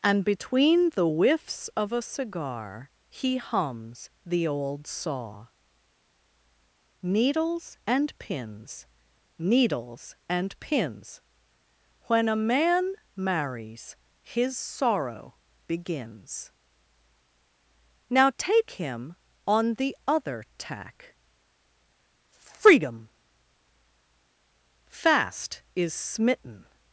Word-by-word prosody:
And 200 -1 +4
between 280 - +4
the 180 - +2
whiffs 180 - +2
of 210 - -3
a 240 0 0
cigar 135 - -7 0.2
he 255 -1 -2
hums 130 - -4 0.2
the 175 -1 0
old 145 0 -4
saw 115 -9 -7 1.6
'Needles 290 - 0
and 275 +5 +1
pins, 110 - -9 0.5
needles 165 - 0
and 180 +2 -2
pins, 300 - -3 0.8
When 230 -1 +2
a 220 - +1
man 340 - +2 0.2
marries 135 - -4 0.2
his 250 +2 -2
sorrow 185 - -2 0.3
begins.' 150 - -7 1.6
Now 265 +2 +7
take 450 +3 +3
him 140 - -8 0.3
on 225 +2 +3
the 265 +3 -2
other 300 0 -1
tack - - -12 1.1
freedom 120 - +6 1.8
Fast 65 - +1
is 175 -3 0
smitten. 220 - -1
190 Hz, 80 wpm, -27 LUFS, -, 1.8 s, Now